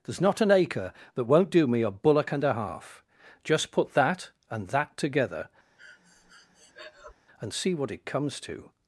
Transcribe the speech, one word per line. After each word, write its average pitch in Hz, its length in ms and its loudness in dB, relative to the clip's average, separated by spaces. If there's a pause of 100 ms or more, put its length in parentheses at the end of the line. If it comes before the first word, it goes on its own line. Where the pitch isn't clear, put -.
There's - 180 -8
not 196 200 2
an 214 80 2
acre 170 440 2 (200)
that 127 120 -4
won't 156 260 4
do 165 160 4
me 120 160 2
a 104 80 -2
bullock 147 400 2
and 143 120 -2
a 135 120 0
half. - 480 -10 (400)
Just - 280 0
put - 220 0
that 151 380 0 (180)
and 104 200 -8
that 143 280 -2
together, 123 520 -2 (1900)
and 110 120 -10
see 185 220 -2
what 135 160 -4
it 90 140 -10
comes 143 360 -4
to. - 300 -14 (160)